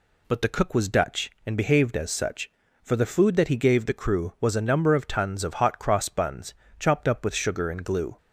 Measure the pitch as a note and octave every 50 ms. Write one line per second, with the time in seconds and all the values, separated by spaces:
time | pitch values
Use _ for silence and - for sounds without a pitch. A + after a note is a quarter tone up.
0 | _ _ _ _ _ _ B2 - - A2+ - - F3+ - - B2 G#2 F#2+ - G#2+
1 | E2+ - - - - - _ _ _ A2 A2 G#2 G2+ - D3 D3 C#3 A#2 - D#2+
2 | D#2 - - - - - - - - - _ _ _ _ _ _ _ - A#2+ A2+
3 | A#2+ - - F3 F#3 G#3+ F#3 F#3 E3 - C#3 A2+ C3+ B2+ B2 B2 A2 - - -
4 | - - G2+ F2+ E2+ E2+ _ _ - A#2 G2+ A2 G#2+ A2+ C3 D#3 E3 D#3 D3+ D3
5 | - - - A2 G2 G2 F#2+ F#2+ G2 E2 - - A#2+ A#2+ - _ - - G#2 G2+
6 | - - _ - F2 D2 C#2 B1 - - - _ _ - - - - E3+ D3 -
7 | - C3+ A#2+ - - G#2 - - - G#2+ F2+ F2+ F2 E2 E2 F#2 F2+ - F#2+ F2+
8 | D#2+ A#1+ - _ _ _